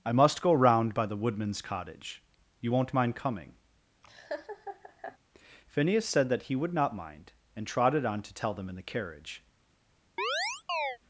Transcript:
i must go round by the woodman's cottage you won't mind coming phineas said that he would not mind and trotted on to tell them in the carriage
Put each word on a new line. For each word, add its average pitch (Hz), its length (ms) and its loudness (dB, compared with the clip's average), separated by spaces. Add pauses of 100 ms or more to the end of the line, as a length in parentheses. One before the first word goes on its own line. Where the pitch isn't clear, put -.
i 117 100 -2
must 139 280 6
go 180 100 4
round 117 440 6
by 113 100 2
the 104 100 -6
woodman's 104 460 -2
cottage - 600 -8 (360)
you 117 120 -2
won't 127 240 2
mind 123 240 0
coming 90 400 -6 (2000)
phineas 190 420 0
said 135 220 2
that 120 140 0
he 135 120 -2
would 170 200 -2
not 143 200 0
mind 80 380 -14 (240)
and 110 100 -8
trotted 131 380 2
on 104 160 -2
to - 140 -16
tell 110 180 -2
them 95 160 -8
in 90 60 -10
the 92 80 -12
carriage 82 600 -10 (1700)